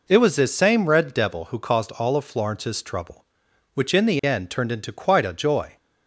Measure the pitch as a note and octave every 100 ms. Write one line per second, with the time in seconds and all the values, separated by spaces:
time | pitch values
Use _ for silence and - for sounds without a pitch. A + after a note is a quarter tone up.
0 | _ G3+ A3+ D3 B2+ - F#3+ A#3 F3 D#3
1 | D3 B2+ G#2 E2+ - A#2 - A#2 A2 -
2 | A#2 C#3+ - A#2 G#2 G#2+ A#2+ G#2+ - F#2+
3 | E2+ - _ _ _ _ _ - C3 F3+
4 | A3+ D3+ C#3 A#2 F2+ - A#2 A#2 G#2 -
5 | - F#3+ G2+ E2+ D3 C#3+ D2+ _ _ _